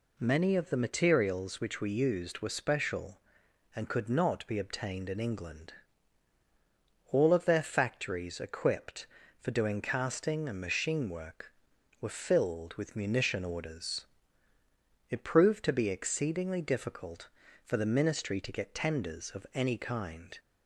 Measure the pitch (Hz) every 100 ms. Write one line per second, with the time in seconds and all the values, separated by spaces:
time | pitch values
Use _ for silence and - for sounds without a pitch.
0 | _ _ 120 147 185 190 156 131 117 -
1 | 170 151 98 92 95 - 113 - 104 104
2 | 135 95 87 - 107 - - 147 - 92
3 | 87 98 _ _ _ _ _ - 110 123
4 | 107 135 175 95 - 107 98 - 104 95
5 | 92 98 117 104 85 78 80 - _ _
6 | _ _ _ _ _ _ _ _ _ _
7 | _ 135 160 175 175 165 - - 123 -
8 | - 90 87 - - - 143 104 - -
9 | - - - _ - 117 107 104 - 131
10 | 127 - - 156 151 95 90 - - 160
11 | 113 85 78 - - _ _ _ _ _
12 | 110 - - 180 98 82 82 - 101 110
13 | 101 123 123 101 90 87 80 80 - -
14 | - _ _ _ _ _ _ _ _ _
15 | _ 120 - 165 196 214 - 127 107 92
16 | - - 147 165 185 185 147 127 - -
17 | 87 85 - _ - - - 113 107 123
18 | 160 147 - 98 - - 101 - 160 151
19 | - - - 98 - 143 127 113 - 120
20 | 92 80 85 - _ _